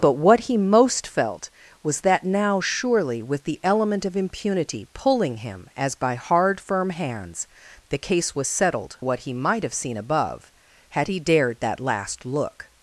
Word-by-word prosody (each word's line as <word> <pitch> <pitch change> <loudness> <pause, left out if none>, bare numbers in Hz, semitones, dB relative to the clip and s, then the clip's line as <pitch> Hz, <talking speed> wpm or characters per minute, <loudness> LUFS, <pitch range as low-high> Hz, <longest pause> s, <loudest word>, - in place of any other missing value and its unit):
But 140 - +6
what 205 - +7
he 235 0 -1
most 220 +5 +5
felt - - -3 0.3
was 150 -2 -1
that 185 -2 +4
now 200 +1 +1
surely, 185 - +1
with 140 +5 -4
the 160 - -5
element 205 +1 +2
of 195 0 -3
impunity 185 - -3
pulling 215 - +1
him 105 -6 -12
as 135 -1 -1
by 125 +1 -2
hard 180 +9 +2
firm 185 -1 -1
hands, 115 - -6 0.4
the 145 - -2
case 175 +2 0
was 140 -2 -2
settled 185 +1 0
what 130 -1 -2
he 135 - -8
might 200 - 0
have - - -4
seen 125 -6 -3
above 105 - -2 0.4
had 145 0 0
he 190 -2 -3
dared 145 -8 +2
that 110 -3 -2
last 115 -6 -3
look. 145 +3 -5
160 Hz, 175 wpm, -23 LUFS, 125-195 Hz, 0.4 s, what